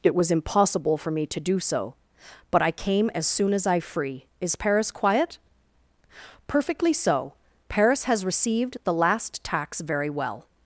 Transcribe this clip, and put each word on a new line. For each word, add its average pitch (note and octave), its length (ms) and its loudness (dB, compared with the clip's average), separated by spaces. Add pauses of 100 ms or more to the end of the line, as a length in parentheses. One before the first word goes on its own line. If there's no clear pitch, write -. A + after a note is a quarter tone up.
"It E3+ 120 4
was E3+ 160 2
impossible D#3+ 640 2
for D#3+ 140 -6
me D#3 160 -2
to - 120 -6
do F3+ 200 0
so; B2+ 360 -4 (540)
but E3+ 120 4
I E3 100 2
came G3+ 420 0
as E3 140 -2
soon G3+ 260 0
as G3 140 0
I F3+ 120 2
free." C#3 480 -6 (120)
"Is F3 160 -4
Paris G#3+ 360 0
quiet?" A3 460 0 (1080)
"Perfectly D#4+ 460 0
so. C#3 400 0 (360)
Paris A#3 340 4
has G#3+ 220 0
received A#3 580 0
the F3+ 100 0
last E3+ 500 0
tax - 380 -4
very D3 280 -2
well." C3 360 -6 (200)